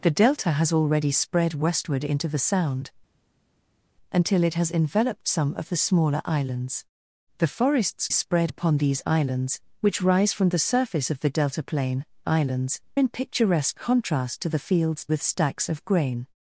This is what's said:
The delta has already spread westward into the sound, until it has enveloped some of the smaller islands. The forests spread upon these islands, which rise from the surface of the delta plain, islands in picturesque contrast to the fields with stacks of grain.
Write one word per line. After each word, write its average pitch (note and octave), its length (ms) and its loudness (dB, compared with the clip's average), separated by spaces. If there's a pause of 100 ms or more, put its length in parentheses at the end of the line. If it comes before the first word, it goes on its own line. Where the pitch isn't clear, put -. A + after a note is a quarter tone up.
The E3+ 100 4
delta A3 420 2
has D#3 200 2
already D3+ 380 2
spread E3+ 420 0
westward D3 500 -2
into D3 240 -2
the D3 120 -2
sound, C#3 500 -2 (1200)
until F3 300 2
it E3 100 2
has E3+ 180 -2
enveloped G3+ 560 0
some D3 280 0
of - 120 -6
the F3 80 -2
smaller D#3 480 2
islands. B2+ 640 -4 (520)
The E3 100 2
forests C4 600 0
spread E3+ 420 0
upon E3 300 0
these C#3 300 0
islands, C3 560 -2 (180)
which G3+ 220 0
rise F#3 320 2
from F#3 160 2
the E3+ 80 0
surface A#3+ 520 0
of D3 100 -2
the D3 100 0
delta D3 320 0
plain, C3+ 420 -2 (220)
islands C3 560 0 (120)
in C4+ 140 2
picturesque F#3+ 720 0
contrast D#3+ 640 0
to E3 80 -2
the D3 100 0
fields D#3+ 460 0
with D#3 140 0
stacks - 480 -2
of D#3 160 -4
grain. C3 420 0 (200)